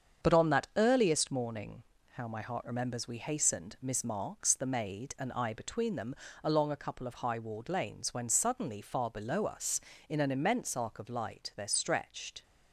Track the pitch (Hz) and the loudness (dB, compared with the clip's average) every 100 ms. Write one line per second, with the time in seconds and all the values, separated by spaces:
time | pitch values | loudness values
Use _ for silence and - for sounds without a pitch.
0 | _ _ 165 165 165 135 - - 226 262 | _ _ 6 8 8 4 2 4 6 6
1 | 196 151 - 135 117 113 110 110 - _ | 6 4 2 0 -2 -4 -8 -12 -18 _
2 | _ - 117 110 104 120 - 120 123 120 | _ -8 -6 -4 -4 -6 -4 -2 -2 -2
3 | - 117 - 151 - 92 87 - 131 131 | -6 -6 -4 2 2 2 -8 -8 -4 -2
4 | 117 104 117 208 - - 131 127 101 98 | -2 -2 -4 -2 0 2 0 0 -2 -6
5 | 135 - 131 117 117 110 - - 233 156 | -10 -8 -6 -2 -2 -4 -6 -2 0 -2
6 | 110 143 - - 156 156 147 143 - - | -4 -8 -14 -4 2 2 2 -2 -6 -6
7 | 123 - 123 117 113 107 123 180 113 101 | -8 -4 -2 -2 -4 -8 -2 -2 -2 -6
8 | - 123 120 - 226 254 170 104 - 139 | -6 -4 0 2 2 0 -4 -6 -4 -2
9 | 117 214 160 175 208 - - - - - | -2 -4 -2 0 -2 -4 -4 -4 -6 -20
10 | - 151 139 131 170 240 - - 113 - | -4 0 2 2 2 0 -2 -2 -4 -6
11 | 107 120 104 - - - 104 - - 139 | -6 -4 -4 -8 -12 -8 -2 0 2 0
12 | - - - - _ _ _ | -2 -12 -12 -14 _ _ _